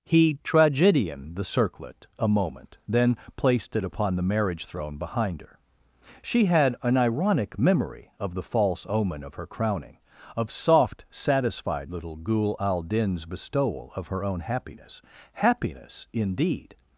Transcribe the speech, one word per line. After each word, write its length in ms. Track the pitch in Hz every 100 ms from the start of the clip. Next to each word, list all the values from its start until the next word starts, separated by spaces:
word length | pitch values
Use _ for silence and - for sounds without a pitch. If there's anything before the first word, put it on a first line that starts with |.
He 360 | - 165 160 147
tragedian 920 | - 160 156 135 190 160 90 69 71
the 80 | 87
circlet 640 | 98 - 85 - 65 - - -
a 100 | 110
moment 520 | 104 90 65 - - -
then 300 | 117 120 120 -
placed 400 | - 135 123 -
it 80 | 110
upon 320 | 90 - 104
the 80 | 92
marriage 420 | 90 107 101 85
throne 320 | - 87 76 73
behind 440 | 82 123 104 82
her. 180 | - _ _ _ _ _ - -
She 240 | - 240
had 300 | 196 170 135 120
an 140 | 123 127
ironic 600 | 123 120 196 170 101 -
memory 540 | 143 180 78 60 - _
of 140 | 98
the 100 | 90
false 420 | - 120 101 87 -
omen 340 | 107 98 76
of 120 | 71
her 120 | - 82
crowning, 520 | - 110 98 62 - _ - -
of 160 | - 117
soft, 540 | - - 165 127 - -
satisfied 840 | - - 135 123 - - 76 71
little 280 | 85 85 78
Ghul 400 | 82 110 104 107
al 220 | 98 90
Din's 420 | 82 110 104 90
bestowal 680 | 82 87 - 139 135 69 60
of 140 | - 85
her 160 | 95
own 160 | 98 90
happiness... 640 | 82 123 - - - - _ - -
Happiness, 760 | - 214 240 90 71 - - -
indeed... 640 | 120 101 92 175 131 - - _